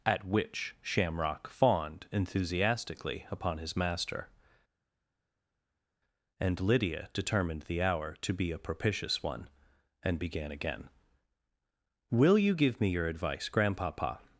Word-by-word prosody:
At 105 -2 +2
which 105 +3 -1
Shamrock 80 -2 -1
fawned 90 -8 +2
enthusiastically 95 +4 -1
upon 80 -3 -3
his 80 0 -6
master, 85 -1 -2 2.1
and 90 -2 0
Lydia 100 -3 +2
determined 95 -6 0
the 85 +2 -2
hour 80 -5 0
to 100 - -1
be 90 -2 -2
a 80 - -6
propitious - - -1
one, - - -6 0.5
and 90 -3 0
began 80 -3 -5
again: 70 0 -5 1.2
"Will 150 - +8
you 200 -2 +4
give 140 -7 +3
me 105 - +3
your 85 -2 0
advice, 80 0 -3
Grandpapa 100 -4 0
90 Hz, 115 wpm, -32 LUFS, 80-105 Hz, 2.1 s, Will